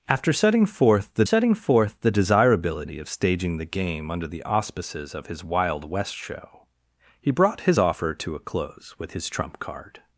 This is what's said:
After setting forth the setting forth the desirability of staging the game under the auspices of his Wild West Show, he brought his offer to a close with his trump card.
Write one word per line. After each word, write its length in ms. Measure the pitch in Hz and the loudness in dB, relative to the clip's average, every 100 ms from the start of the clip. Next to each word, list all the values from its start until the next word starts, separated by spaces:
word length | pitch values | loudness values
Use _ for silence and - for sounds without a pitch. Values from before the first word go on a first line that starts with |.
| - | 0
After 260 | 139 - | 0 0
setting 320 | 147 214 226 | 2 4 4
forth 480 | 208 - 123 104 - | 2 4 4 4 0
the 100 | - | 0
setting 300 | 110 220 233 | 2 4 2
forth 460 | 214 - 120 104 _ | 0 2 2 2 _
the 100 | 117 | 0
desirability 880 | 101 95 104 123 101 82 78 76 76 | 2 4 4 6 4 0 -4 -8 -10
of 120 | 76 | -12
staging 480 | - 95 90 90 80 | -2 0 0 -2 -4
the 80 | 80 | -6
game 440 | 95 92 80 78 | -4 -4 -6 -6
under 160 | 85 80 | -6 -6
the 160 | 82 | -8
auspices 680 | - 107 - - - 78 73 | -2 -2 -2 -10 -8 -10 -8
of 120 | 78 - | -10 -10
his 180 | 80 | -12
Wild 400 | 80 87 90 76 | -2 0 0 -2
West 300 | 76 92 101 | -4 -6 -6
Show, 520 | - - 73 - - _ _ _ _ _ _ | -8 -12 -12 -14 -20 _ _ _ _ _ _
he 100 | 139 | -4
brought 320 | 127 196 - | 2 2 2
his 180 | - 165 | 2 4
offer 360 | 90 - 82 | 2 2 -4
to 220 | 78 - 76 | -4 -8 -8
a 40 | |
close 540 | - 90 71 - - - | -6 -4 -4 -10 -20 -14
with 140 | 80 | -10
his 160 | 95 - | -8 -8
trump 300 | - - - | -6 -6 -8
card. 460 | - 69 - - _ | -12 -12 -16 -20 _